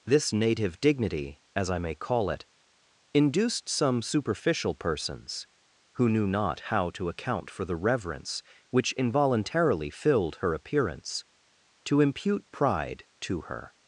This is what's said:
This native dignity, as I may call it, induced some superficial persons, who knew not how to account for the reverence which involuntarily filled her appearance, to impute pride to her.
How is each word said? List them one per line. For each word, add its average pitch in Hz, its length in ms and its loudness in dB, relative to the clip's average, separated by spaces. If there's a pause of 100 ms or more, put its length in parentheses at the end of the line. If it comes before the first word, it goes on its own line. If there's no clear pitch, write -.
This 110 300 2
native 110 480 0
dignity, 90 600 0 (140)
as 98 140 0
I 90 80 0
may 85 160 -2
call 107 380 -2
it, - 160 -6 (640)
induced 151 560 2
some 127 320 2
superficial 123 720 0
persons, 73 720 -6 (480)
who 123 160 2
knew 110 160 2
not 95 460 -2
how 95 200 2
to 90 160 -6
account 90 440 -6
for 98 140 -6
the 85 100 -2
reverence 90 680 -4 (300)
which 123 220 2
involuntarily 123 1000 2
filled 107 460 2
her 85 180 0
appearance, 90 680 -4 (600)
to 143 160 4
impute 196 520 0
pride 82 520 0 (180)
to 87 200 -2
her. 62 300 -10 (140)